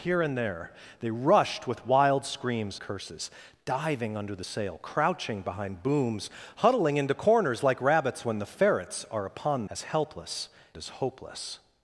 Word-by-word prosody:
Here 175 -1 +2
and 145 -4 -1
there 100 -8 -4 0.3
they 115 -1 -3
rushed 115 +3 +4
with - - -5
wild 135 +2 +5
screams 125 -7 -3
curses, - - -8 0.3
diving 130 -5 -2
under 105 0 -6
the 90 -1 -10
sail, 95 -5 -5
crouching 150 - -1
behind 95 -1 -7
booms, 120 -10 0 0.3
huddling 200 - +5
into 140 -1 +2
corners 215 -1 +4
like 130 -2 +3
rabbits 140 -4 +3
when 115 -3 -1
the 100 - -6
ferrets 195 - +1
are 105 -3 -3
upon 135 0 -2
as 100 0 -6
helpless 155 -1 -3 0.3
as - - -9
hopeless. - - -7
130 Hz, 150 wpm, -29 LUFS, 105-150 Hz, 0.3 s, wild